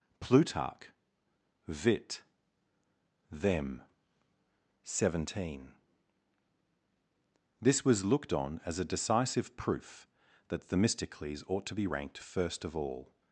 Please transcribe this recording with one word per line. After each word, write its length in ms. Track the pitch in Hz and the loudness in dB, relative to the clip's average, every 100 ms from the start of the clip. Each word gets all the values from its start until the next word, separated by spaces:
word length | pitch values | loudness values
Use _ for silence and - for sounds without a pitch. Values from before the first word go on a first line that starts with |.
| _ _ | _ _
Plutarch, 720 | - 127 165 - 65 - - _ _ _ _ _ _ _ - | 6 6 6 -2 -4 -6 -20 _ _ _ _ _ _ _ -10
Vit. 560 | 76 107 101 - - _ _ _ _ _ _ _ _ _ _ _ | 2 4 4 -2 -14 _ _ _ _ _ _ _ _ _ _ _
Them. 520 | 76 101 85 69 62 - _ _ _ _ _ _ _ _ _ | -2 2 2 -2 -8 -14 _ _ _ _ _ _ _ _ _
Seventeen. 920 | - - 101 82 78 104 85 69 65 - _ _ _ _ _ _ _ _ _ _ _ _ _ _ _ _ _ _ | -10 0 0 0 -4 -6 -6 -8 -14 -20 _ _ _ _ _ _ _ _ _ _ _ _ _ _ _ _ _ _
This 220 | 113 139 | 4 4
was 200 | 135 107 | 4 4
looked 280 | 98 143 - | 4 0 2
on 280 | 80 69 80 - | -2 -2 -6 -6
as 140 | 85 | -4
a 60 | 82 | -4
decisive 680 | - - 113 131 - - - | -4 2 2 2 -2 -6 -6
proof 520 | - - - - - _ _ _ _ | -2 -2 -6 -20 -20 _ _ _ _
that 220 | 85 - | -8 -2
Themistocles 760 | 92 113 - 85 - 76 73 - | 2 2 0 -8 -8 -10 -10 -6
ought 180 | 95 - | -6 -4
to 100 | 95 | -4
be 100 | |
ranked 340 | 98 73 71 - | -2 -4 -6 -12
first 460 | - 95 87 - | -6 -2 -2 -4
of 120 | 87 78 | -6 -6
all. 320 | 71 64 - _ _ | -6 -8 -14 _ _